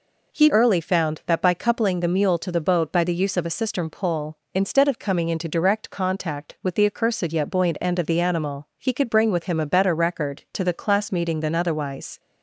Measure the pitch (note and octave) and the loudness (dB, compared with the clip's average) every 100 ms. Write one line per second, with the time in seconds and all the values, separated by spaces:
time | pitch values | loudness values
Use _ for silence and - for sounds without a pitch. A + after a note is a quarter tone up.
0 | _ _ _ - D4+ A3 A#3+ F3+ - F3 | _ _ _ 2 4 6 4 2 2 0
1 | D#3 D#3 - E3 F3+ F3+ A#3 A#3 G#3 F3+ | 0 -2 -2 2 2 2 -2 2 0 0
2 | E3+ F#3 G3 E3+ - E3+ D#3 F3 D#3+ F3 | 0 2 2 0 0 -2 2 0 2 0
3 | E3+ F3 F#3+ F#3 E3 - A3 - D#3+ - | 0 0 0 0 -4 -4 -4 -4 -6 -4
4 | F3+ D#3+ D3+ - _ F#3+ G3 - C#4+ B3+ | -2 -2 -4 -10 _ -4 0 2 2 0
5 | - F3 E3 E3 D#3+ E3 F3+ A3 - - | -2 -2 -2 -2 -2 0 0 0 -6 -6
6 | F#3 F#3+ F3+ D3 - - - - G#3 - | -4 -2 -4 -8 -10 -6 -4 0 0 2
7 | A#3 A3+ E3 D#3+ D3 F#3 F3+ D#3+ F3+ F3 | -4 -2 -2 -2 0 0 0 0 -2 -2
8 | D#3+ E3 F3+ E3+ D3+ C#3 - _ - A#3+ | 0 0 0 0 -2 -6 -12 _ -4 -2
9 | C4 A3 A3 F3 - D#3+ D3+ F3+ G3 D#3+ | 2 2 2 0 0 -2 2 2 2 0
10 | E3+ - D3 C#3+ _ - F3 E3+ - G3+ | -2 -2 -6 -6 _ -4 -2 -2 0 0
11 | - F3 E3 D#3 D3+ E3 F3 D#3 C#3+ C#3 | 0 -2 -2 -2 0 0 0 -2 -4 -8
12 | - - _ _ | -12 -18 _ _